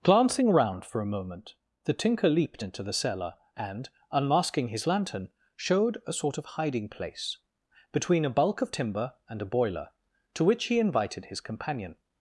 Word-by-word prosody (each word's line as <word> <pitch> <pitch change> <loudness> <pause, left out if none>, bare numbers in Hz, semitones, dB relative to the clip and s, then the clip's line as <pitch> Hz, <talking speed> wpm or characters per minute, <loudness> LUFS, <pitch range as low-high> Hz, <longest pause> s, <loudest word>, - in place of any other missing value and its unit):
Glancing 245 +6 +7
round 95 - +4
for 115 - -4
a 105 - -3
moment, 95 -2 -7 0.3
the - - +2
Tinker 225 -3 +3
leaped 160 -6 +2
into 100 -1 -7
the 100 0 -6
cellar, - - -1 0.2
and, 105 +6 -7 0.2
unmasking 140 -2 +2
his 110 +7 -4
lantern, 175 - 0 0.3
showed 220 +6 +2
a 165 - -3
sort 150 -3 -1
of 155 - -6
hiding 130 -9 -3
place, - - -6 0.5
between 170 -3 +3
a 145 - +2
bulk 190 - +3
of 260 - -1
timber 120 0 -3
and 110 -2 -10
a 105 - -4
boiler, 110 -4 0 0.5
to 160 - +2
which 230 +4 +4
he 235 -1 +3
invited 210 -5 +1
his - - -7
companion. 110 - -6
140 Hz, 170 wpm, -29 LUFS, -, 0.5 s, Glancing